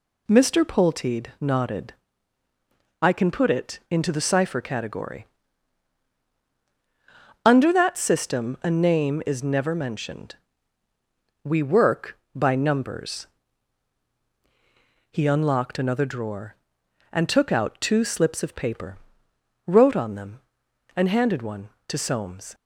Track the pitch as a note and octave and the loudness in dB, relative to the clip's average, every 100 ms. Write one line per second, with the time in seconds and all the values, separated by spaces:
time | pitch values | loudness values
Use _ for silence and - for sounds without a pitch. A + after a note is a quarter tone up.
0 | _ _ - A3 C4+ E4+ D#4+ - F3 D#3+ | _ _ 4 4 6 0 0 2 2 2
1 | B2+ A#2 B2 - C#3+ C3 B2 G2 - - | -4 -4 -8 -6 -2 0 -2 -6 -10 -20
2 | _ _ _ _ _ _ _ _ _ _ | _ _ _ _ _ _ _ _ _ _
3 | E3 F3+ F3+ - B3 B2 - - _ E3 | 0 2 0 2 0 0 -4 -18 _ -2
4 | D#3+ D3+ - F#3+ F#3 B2+ - B2+ A2+ - | 0 -4 0 0 0 -4 -4 -6 -6 -8
5 | - - - _ _ _ _ _ _ _ | -10 -12 -18 _ _ _ _ _ _ _
6 | _ _ _ _ _ _ _ _ _ _ | _ _ _ _ _ _ _ _ _ _
7 | _ - - _ A3+ B3+ D#4 F4+ F4+ - | _ -20 -20 _ 6 6 6 4 2 0
8 | - E3+ - B2+ A#2 C3 F3 E3 E3+ E3 | 0 0 0 -4 -4 -4 -2 2 2 2
9 | C#3+ D3 - C3 C#3 C#3 C3+ E3+ C3 G#2+ | 0 -2 -4 -4 -2 -2 -2 -4 -6 -8
10 | - - - - _ _ _ _ _ _ | -12 -14 -18 -20 _ _ _ _ _ _
11 | _ _ _ _ C#3+ D#3+ C3+ G#3 E3 A2+ | _ _ _ _ -4 -2 2 4 4 2
12 | - - _ C3+ C#3+ C3 D3 C#3 - - | -8 -20 _ 0 0 2 0 0 -4 -10
13 | - - - _ _ _ _ _ _ _ | -10 -14 -14 _ _ _ _ _ _ _
14 | _ _ _ _ _ _ _ _ _ _ | _ _ _ _ _ _ _ _ _ _
15 | _ - C#3+ D3 D3+ C3 B2 - C3 B2+ | _ -2 0 2 2 0 -2 -4 -4 -2
16 | C#3 B2+ A2 G2+ A2 _ _ _ _ _ | -4 -4 -8 -8 -14 _ _ _ _ _
17 | _ E3 E3 C4+ C#4+ C3+ G#2+ _ - A3 | _ -2 2 2 2 0 -2 _ 0 0
18 | A3+ - D#3+ - D#3 - B2+ A2+ F2+ F#2 | 0 0 0 0 -8 -6 -6 -6 -12 -14
19 | - _ _ _ _ _ - G3 C4+ G#3 | -20 _ _ _ _ _ 4 6 6 4
20 | A#2 G2+ G2+ A#2 _ _ _ _ _ - | -4 -8 -12 -16 _ _ _ _ _ -2
21 | F#3 A3 A#3+ E3 A2+ G#2 G#2+ _ - D3 | 0 2 0 -2 -4 -10 -14 _ -10 -8
22 | - B2 G2 F#2 - - | -4 -4 -4 -12 -18 -20